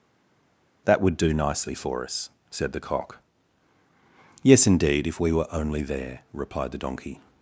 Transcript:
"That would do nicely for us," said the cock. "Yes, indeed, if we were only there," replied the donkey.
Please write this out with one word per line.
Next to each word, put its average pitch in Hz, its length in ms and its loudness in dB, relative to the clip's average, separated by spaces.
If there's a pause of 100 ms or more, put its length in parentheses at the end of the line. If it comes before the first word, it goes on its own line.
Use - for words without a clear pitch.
(840)
"That 101 160 4
would 90 160 2
do 80 160 2
nicely 73 420 -2
for 64 280 -6
us," - 280 -10 (200)
said 69 220 -6
the 71 80 -8
cock. - 380 -8 (1200)
"Yes, 131 240 8
indeed, 78 400 4
if 82 120 -6
we 85 140 2
were 80 180 0
only 76 320 -2
there," 65 380 -8 (120)
replied 71 400 -6
the 69 60 -10
donkey. 67 440 -10 (200)